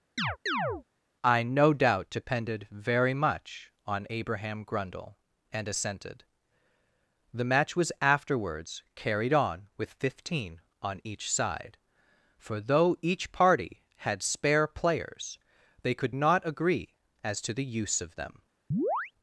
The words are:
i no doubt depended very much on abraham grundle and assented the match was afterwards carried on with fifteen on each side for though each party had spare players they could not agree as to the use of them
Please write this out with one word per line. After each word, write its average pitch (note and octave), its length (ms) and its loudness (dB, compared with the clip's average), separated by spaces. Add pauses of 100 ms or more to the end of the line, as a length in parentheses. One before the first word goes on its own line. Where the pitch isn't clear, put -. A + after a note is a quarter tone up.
(1200)
i A#2+ 200 4
no C#3+ 320 4
doubt A#2+ 360 2
depended A2 600 -4
very A#2+ 440 2
much - 580 -4 (140)
on G2+ 240 -4
abraham G#2+ 560 -6
grundle G2 500 -6 (360)
and G#2+ 160 -4
assented - 580 -6 (1080)
the A#2+ 120 -2
match C3+ 300 2
was E3+ 160 2 (100)
afterwards A#2 840 0 (120)
carried A2 380 0
on G#2 340 2 (100)
with A2 160 -6
fifteen A2+ 680 -6 (220)
on G2 200 -6
each - 280 -8
side - 460 -2 (600)
for G#2+ 240 -6
though D3+ 400 4
each F3+ 300 -2
party F3 500 4 (160)
had G#2 240 -2
spare D3+ 460 2
players - 720 -4 (440)
they B2 120 0
could B2+ 200 -2
not D3+ 320 4
agree D#3 500 -2 (280)
as G#2+ 200 -4
to A#2 100 -6
the C3 120 -2
use A2+ 360 -2
of G#2+ 140 -10
them - 260 -10 (840)